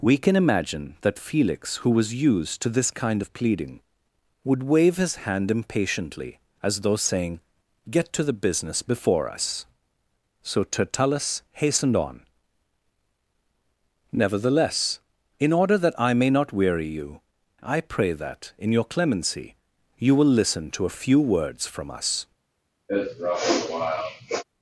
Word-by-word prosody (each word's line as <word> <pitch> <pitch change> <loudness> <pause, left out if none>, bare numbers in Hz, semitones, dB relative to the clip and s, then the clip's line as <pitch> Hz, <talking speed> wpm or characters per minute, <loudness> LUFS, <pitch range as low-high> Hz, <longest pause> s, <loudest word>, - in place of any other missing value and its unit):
We 130 +5 +6
can 190 +8 +3
imagine 85 - +1
that - - 0
Felix, - - -1
who 120 - +4
was 115 -1 +2
used 110 - +1
to 120 - 0
this 125 +2 +2
kind 110 -3 -2
of 100 - -8
pleading, 110 - -3 0.6
would 135 -1 +1
wave 160 +5 +5
his 185 - -2
hand 95 +2 0
impatiently 105 - -4 0.2
as 100 0 0
though 105 +1 +1
saying," 85 -5 -1 0.5
Get 170 +5 0
to 165 - 0
the 140 -8 -2
business - - -1
before - - 0
us." - - -3 0.8
So - - -1
Tertullus 135 +1 0
hastened 145 -4 +2
on." 65 -6 -4 1.9
Nevertheless, 125 +10 +1 0.4
in 145 +3 +3
order 190 +5 +5
that 170 -8 0
I 120 +1 +3
may 125 +2 +4
not 140 -2 +2
weary 90 -5 +1
you, 75 -1 -10 0.4
I 150 +5 -1
pray 160 - -1
that, 75 - -10
in 110 - -3
your 115 0 +3
clemency, 160 - -2 0.4
you 135 +4 +5
will 145 0 +6
listen 95 - +2
to - - -2
a - - -9
few 135 +2 +5
words 150 - 0
from - - -10
us." - - -2
120 Hz, 135 wpm, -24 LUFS, 95-145 Hz, 1.9 s, We